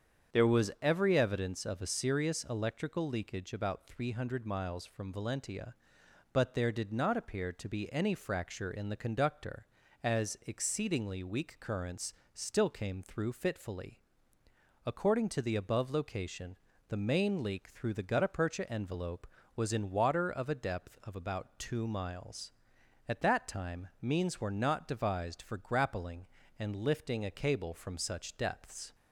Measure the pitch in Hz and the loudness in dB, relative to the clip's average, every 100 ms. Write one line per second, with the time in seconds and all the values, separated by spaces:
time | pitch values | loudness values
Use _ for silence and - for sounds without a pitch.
0 | _ _ _ 117 117 117 101 - 143 165 | _ _ _ 6 8 8 4 2 2 4
1 | 196 170 110 98 92 92 107 95 95 - | 6 6 6 2 0 -2 -4 -4 -2 0
2 | 127 139 156 156 - 113 113 - 151 175 | 2 2 2 -2 -2 0 0 -2 -4 -2
3 | 160 120 101 - - 104 101 - - - | 0 -2 -2 -6 -6 -2 0 -2 -8 -4
4 | 123 113 123 127 110 98 92 87 - - | -4 -2 -2 -2 -2 0 0 -4 -8 -8
5 | 98 95 107 135 - 98 110 - _ - | -6 -4 -2 -4 -4 -8 -8 -14 _ -20
6 | - - _ 135 123 - 120 113 104 110 | -20 -20 _ 4 4 4 2 2 -2 2
7 | 170 233 - 98 90 87 104 107 101 143 | 2 0 -2 -4 -4 -4 -6 -4 -2 0
8 | 208 185 - 92 87 - 95 107 101 107 | 0 0 -2 -2 -2 -4 -4 -2 -4 -2
9 | 117 110 151 - - - - _ _ - | -2 2 2 0 -10 -10 -16 _ _ -4
10 | 120 113 107 - - - - - 220 151 | 2 2 0 -4 -10 -4 -2 0 0 0
11 | 101 92 92 113 170 - - 98 90 90 | 0 -4 -2 -2 -4 -10 -4 -2 -2 -4
12 | - - _ - - - 196 - 101 92 | -8 -10 _ -10 0 2 2 0 -4 -4
13 | - - 110 - 180 170 - 90 101 - | -6 -4 -4 0 -4 -2 -8 -8 -10 -16
14 | _ _ _ _ _ _ _ _ - - | _ _ _ _ _ _ _ _ -8 0
15 | 196 220 214 - 117 107 95 117 131 147 | 2 2 2 0 0 0 2 0 2 -2
16 | - 107 90 - 90 92 _ _ _ 107 | -2 -4 -4 -6 -10 -12 _ _ _ -2
17 | 104 156 202 196 107 95 - - 117 107 | 2 4 4 2 0 -4 -8 -4 -2 -2
18 | 92 120 185 - 165 - - 113 95 90 | 2 2 2 2 0 0 -4 -2 -2 -2
19 | 87 87 - - - - 110 110 98 98 | -4 -6 -12 -20 -12 -2 0 0 0 4
20 | 123 165 180 - 127 143 101 90 - - | 4 4 0 -2 -2 -2 -2 -4 -6 -14
21 | - 95 90 95 - _ - 120 113 104 | -10 -6 -4 -4 -6 _ -4 -2 0 -2
22 | 90 90 104 - - _ _ _ - _ | -2 -6 -10 -12 -14 _ _ _ -20 _
23 | - 120 180 247 - - 90 87 95 - | -4 2 4 2 0 -6 -4 -6 -10 -6
24 | 117 156 180 - 104 98 127 156 - 127 | 0 2 2 0 -2 2 2 2 -2 0
25 | 110 92 87 - - 104 - 123 139 104 | 2 2 -2 -8 -8 -8 2 2 4 0
26 | 87 87 92 - - - 107 98 120 151 | -6 -8 -14 -20 -20 -4 -4 0 2 2
27 | - 113 101 - 147 127 85 82 - 90 | 0 -2 -2 -2 0 0 -2 -6 -8 -4
28 | - 85 - - 110 - - - - _ | -4 -4 -8 -4 -4 -4 -12 -12 -14 _
29 | _ | _